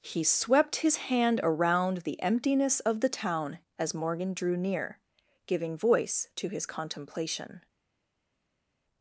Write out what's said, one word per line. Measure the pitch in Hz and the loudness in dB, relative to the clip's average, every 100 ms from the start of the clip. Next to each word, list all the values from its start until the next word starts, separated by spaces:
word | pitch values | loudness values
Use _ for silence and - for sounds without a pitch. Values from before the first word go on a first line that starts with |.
He | - 170 | -6 -2
swept | 151 - - 262 302 - | 0 0 4 4 4 2
his | 311 - | 0 0
hand | - 247 233 233 | 0 2 2 2
around | 165 160 170 175 185 185 | 2 2 4 4 2 -2
the | 156 - | -4 -2
emptiness | 180 233 269 269 277 - | 0 2 2 2 2 2
of | 220 220 | 0 2
the | 262 | 0
town | - 208 165 143 170 _ - | 0 -2 -2 -2 -8 _ -4
as | 165 | -4
Morgan | 160 160 170 185 | -2 -2 -2 -4
drew | 180 180 175 | -2 0 0
near, | 185 175 - - _ _ _ _ - | 0 -2 -4 -10 _ _ _ _ -2
giving | 175 165 160 | -2 -2 0
voice | 226 196 - - - - | 4 4 2 -6 -6 -6
to | 180 | -6
his | 196 - | -6 -6
contemplation. | - 160 - 143 - 165 - - 175 _ _ _ _ _ _ _ _ _ _ _ _ _ _ | -8 -8 -10 -10 -6 -6 -6 -8 -16 _ _ _ _ _ _ _ _ _ _ _ _ _ _